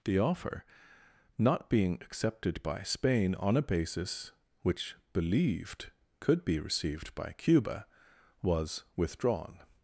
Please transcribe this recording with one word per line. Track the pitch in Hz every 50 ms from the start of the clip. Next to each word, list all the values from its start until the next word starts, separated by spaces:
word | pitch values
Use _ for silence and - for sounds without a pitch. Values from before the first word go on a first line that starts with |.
| _
The | - 95 95
offer, | 107 147 180 - - - - - - _ - - - - - - - - _ _ _ _ _
not | - 110 123 165 - - _
being | 123 110 95 90 87 -
accepted | - - - - - 110 - - - 90 - - -
by | 78 73 - 92
Spain | - - - - 131 127 113 98 92 92
on | - - 101 113
a | 147
basis | - - 98 85 82 - - 85 87 - - - - - _ _ _ _ _ _
which | - 92 87 - - - - - _ _ _
believed | 92 82 85 95 135 180 139 87 - - - - - - - _ _ _ _ _ _
could | - - 160 175 -
be | - 82 76
received | 73 - - - - 78 73 78 - - -
by | - - - -
Cuba, | - - - 165 147 107 - - 110 - _ _ - - - - - - _ _ _
was | - 92 85 80 80 76 - - - _ _
withdrawn. | - 85 78 - - - 123 110 82 80 - - - - _ - _